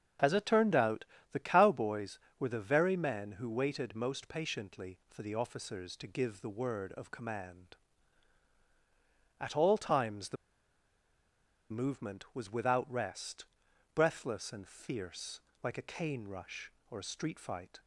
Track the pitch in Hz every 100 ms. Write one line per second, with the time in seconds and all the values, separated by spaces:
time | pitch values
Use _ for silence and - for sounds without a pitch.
0 | _ - 143 196 - 220 220 156 110 110
1 | - - _ - - 175 208 127 107 107
2 | 101 - _ _ 131 113 98 147 180 185
3 | 151 107 104 98 120 110 139 139 120 107
4 | 123 135 - 160 160 - 98 - 92 92
5 | _ - 104 110 120 131 - 101 90 -
6 | 104 139 127 101 113 101 127 107 95 -
7 | 117 - 117 107 90 90 92 - _ _
8 | _ _ _ _ _ _ _ _ _ _
9 | _ _ _ _ 135 147 175 214 - 147
10 | 113 104 95 - _ _ _ _ _ _
11 | _ _ _ _ _ _ _ 107 131 127
12 | 110 98 - 131 101 117 127 127 - 123
13 | 101 - - - - _ _ _ _ -
14 | 160 - 131 104 - 107 92 - - 123
15 | 90 - - - _ _ 127 123 - -
16 | 160 131 101 95 85 - - _ _ 110
17 | 92 - 160 185 - 92 92 -